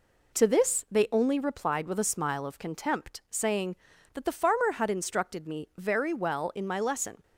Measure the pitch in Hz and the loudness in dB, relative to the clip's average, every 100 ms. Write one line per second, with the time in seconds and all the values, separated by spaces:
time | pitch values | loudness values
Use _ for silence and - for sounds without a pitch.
0 | _ _ _ - 220 302 523 - - 214 | _ _ _ 4 6 6 4 0 0 2
1 | 208 220 247 285 285 - - 151 156 190 | 4 4 2 2 -2 -2 -2 -2 -2 -2
2 | 208 - 147 139 143 - 170 160 294 254 | -2 0 -2 -2 -6 -8 -8 -4 -2 -2
3 | - - _ - 220 208 185 180 _ - | -4 -20 _ -2 0 0 -2 -6 _ -20
4 | _ - 339 - 339 466 466 285 220 190 | _ -4 -4 2 2 4 2 2 0 0
5 | - 175 185 180 156 156 151 - 190 208 | -2 -2 -2 -8 -8 -8 -10 -6 0 0
6 | 302 294 175 143 156 - 190 190 226 269 | 0 -2 -2 -2 -4 -4 -4 -2 -2 -2
7 | - - _ | -6 -8 _